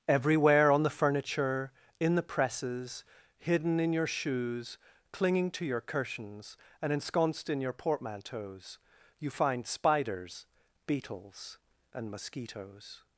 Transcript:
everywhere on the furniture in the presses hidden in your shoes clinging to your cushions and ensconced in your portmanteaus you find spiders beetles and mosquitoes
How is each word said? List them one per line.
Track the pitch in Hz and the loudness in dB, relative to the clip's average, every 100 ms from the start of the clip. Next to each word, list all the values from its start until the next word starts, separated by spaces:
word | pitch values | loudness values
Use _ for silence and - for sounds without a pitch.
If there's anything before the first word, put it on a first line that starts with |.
| - | 4
everywhere | 139 139 156 147 147 151 | 4 4 6 8 8 8
on | 143 | 6
the | 151 | 4
furniture | - 147 143 - - 135 131 135 _ _ _ | 2 2 2 -2 -2 0 -2 -6 _ _ _
in | 165 | 0
the | 175 | 0
presses | 170 - 127 - 127 123 123 - - - _ _ | 0 -2 0 -2 -6 -6 -8 -14 -18 -20 _ _
hidden | 165 170 165 165 | 0 2 4 2
in | 165 | 2
your | 165 160 | 0 0
shoes | - 156 127 120 120 117 - _ _ _ | -2 -2 -2 -2 -6 -8 -16 _ _ _
clinging | - 185 185 180 | 0 2 2 0
to | - | -2
your | 160 120 | -2 -2
cushions | - 147 123 - 104 104 - - - _ | -2 -4 -4 -8 -10 -12 -16 -20 -20 _
and | 147 | -2
ensconced | 147 - 175 160 156 - | -2 0 2 2 0 -4
in | 143 | -2
your | 131 | -2
portmanteaus | - 165 147 120 101 - 117 101 95 - - _ _ _ _ | -2 -2 -2 -4 -10 -8 -8 -8 -12 -18 -20 _ _ _ _
you | 147 | -8
find | - 147 123 117 | 0 0 0 -4
spiders | - 160 151 120 92 90 - - _ _ _ - | 0 2 2 0 -6 -8 -16 -20 _ _ _ -4
beetles | 147 - 101 98 - - - _ _ _ | -4 -4 -12 -12 -18 -18 -18 _ _ _
and | - 110 | -10 -8
mosquitoes | 101 - 139 113 107 98 101 - - _ | -8 -10 -10 -10 -10 -12 -16 -18 -20 _